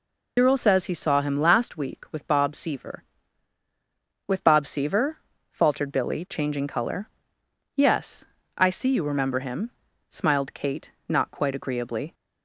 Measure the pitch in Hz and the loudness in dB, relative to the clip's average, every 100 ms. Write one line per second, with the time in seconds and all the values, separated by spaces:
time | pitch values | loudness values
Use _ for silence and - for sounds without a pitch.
0 | _ _ _ - 254 269 214 190 - 170 | _ _ _ 2 4 4 4 4 2 -4
1 | - 143 143 143 160 202 240 - 139 - | 2 2 2 2 4 4 2 -6 -8 -8
2 | - 151 - 147 143 147 165 139 - - | -10 -12 0 2 2 -2 -8 -8 -10 -14
3 | _ _ _ _ _ _ _ _ _ _ | _ _ _ _ _ _ _ _ _ _
4 | _ _ - 185 - 151 143 - 147 196 | _ _ -4 2 6 4 2 -4 -2 0
5 | 285 311 _ _ _ _ 160 147 143 139 | -2 -6 _ _ _ _ 2 2 -2 -2
6 | 127 139 - - 147 143 143 135 117 - | -2 -4 -6 -4 -2 -2 -4 -4 -4 -6
7 | 214 _ _ _ _ _ _ - 277 143 | -8 _ _ _ _ _ _ 0 2 2
8 | - - - _ _ - 185 - 262 254 | -4 -18 -20 _ _ 0 0 0 -2 0
9 | 147 143 135 127 135 127 233 _ _ _ | 0 -2 -2 -2 -4 -6 -6 _ _ _
10 | _ - 165 143 135 - 143 139 - _ | _ -4 0 0 -2 -4 -6 -6 -12 _
11 | - 151 - - 143 135 - 123 120 117 | -2 -2 -2 -2 -2 -2 -4 -4 -4 -4
12 | 156 _ _ _ | -6 _ _ _